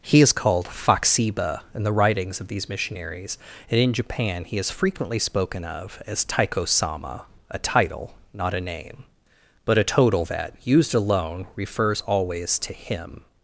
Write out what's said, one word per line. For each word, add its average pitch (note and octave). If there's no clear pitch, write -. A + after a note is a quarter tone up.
He D3+
is C#3
called F2+
Faxiba G#2
in A2+
the G#2+
writings G#2
of F#2+
these G2
missionaries, F#2
and A#2
in B2+
Japan G#2
he -
is F#2+
frequently B2+
spoken F#2+
of E2
as G#2
Taiko -
Sama, D#2
a -
title, -
not F#2
a F2+
name; E2+
but A2
a G#2
total G2
that, E2
used D3+
alone, F#2
refers G#2
always F2+
to -
him. -